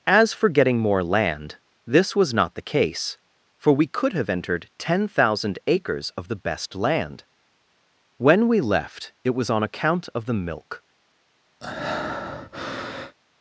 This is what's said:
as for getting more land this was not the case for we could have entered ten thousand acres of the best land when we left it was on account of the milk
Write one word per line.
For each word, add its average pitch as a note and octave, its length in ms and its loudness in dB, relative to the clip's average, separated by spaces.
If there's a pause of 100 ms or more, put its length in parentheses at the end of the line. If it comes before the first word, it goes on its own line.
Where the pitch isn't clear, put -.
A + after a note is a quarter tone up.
as G#3+ 260 6
for - 160 2
getting B2+ 300 4
more G2+ 240 4
land E2+ 540 0 (280)
this D3+ 300 2
was F3 180 4
not G2 220 -6
the - 60 -12
case - 560 -4 (400)
for - 140 2
we C#3+ 140 4
could - 280 -4
have C3+ 160 -2
entered F2+ 400 -4 (100)
ten F#3+ 280 -2
thousand G#2+ 600 0
acres F#2+ 500 -2
of F2 100 -10
the G#2+ 80 -6
best E2+ 380 -8
land G2 520 -4 (920)
when F3 300 6
we A3+ 140 4
left G2 520 -2 (100)
it B2 120 0
was B2 160 -2
on A2 100 2
account D#3 540 -2
of A2+ 100 -4
the B2 80 -2
milk E2+ 500 -6 (2500)